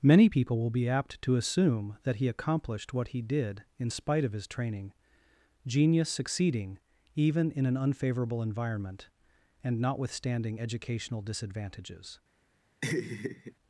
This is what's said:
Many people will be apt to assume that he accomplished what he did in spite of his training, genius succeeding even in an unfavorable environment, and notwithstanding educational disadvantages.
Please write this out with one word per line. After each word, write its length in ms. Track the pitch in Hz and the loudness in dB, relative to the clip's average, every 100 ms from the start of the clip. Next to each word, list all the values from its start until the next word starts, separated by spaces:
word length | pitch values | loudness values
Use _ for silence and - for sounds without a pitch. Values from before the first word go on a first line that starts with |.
Many 260 | 135 170 220 | 10 10 10
people 300 | 135 123 117 | 6 2 0
will 140 | 117 | 0
be 160 | 120 120 | 0 0
apt 340 | 131 - - | 0 -2 -6
to 120 | - | 0
assume 600 | 127 - - 185 110 101 107 | 2 2 2 4 2 -4 -6
that 120 | 131 110 | -4 0
he 120 | 127 | -2
accomplished 640 | - - 160 - 107 - | -2 -2 -2 -2 -8 -6
what 160 | 127 120 | -6 -4
he 120 | 127 | -6
did 420 | 113 147 110 101 - _ | -2 -2 -2 -6 -16 _
in 120 | 120 | -6
spite 360 | - - 151 | -4 -2 0
of 80 | 131 | 0
his 140 | 104 - | -4 -8
training, 460 | - 117 104 98 _ _ _ _ _ _ _ 123 | -6 -4 -6 -10 _ _ _ _ _ _ _ -2
genius 440 | 131 156 165 160 | 4 4 4 2
succeeding 680 | - 135 - 180 120 95 98 _ _ _ | -4 -6 0 0 0 -6 -12 _ _ _
even 360 | - 151 156 160 | 2 2 4 0
in 120 | 143 | 2
an 140 | 131 131 | 0 2
unfavorable 640 | 135 139 131 123 117 117 | 0 0 -2 -2 -2 -2
environment, 680 | 113 107 117 110 95 95 - _ _ _ _ _ | -4 -4 -4 -4 -6 -12 -20 _ _ _ _ _
and 160 | 127 117 | -4 0
notwithstanding 800 | 123 135 127 - 127 120 113 110 | 0 -2 -6 -4 -4 -2 -4 -6
educational 640 | 117 113 - 117 - 113 | -6 -6 -6 -6 -6 -8
disadvantages. 960 | 101 107 107 101 101 - 90 87 - - _ _ _ _ _ _ - 151 165 104 101 - - _ | -6 -8 -8 -8 -8 -12 -16 -16 -18 -20 _ _ _ _ _ _ -4 -4 -4 -8 -8 -10 -18 _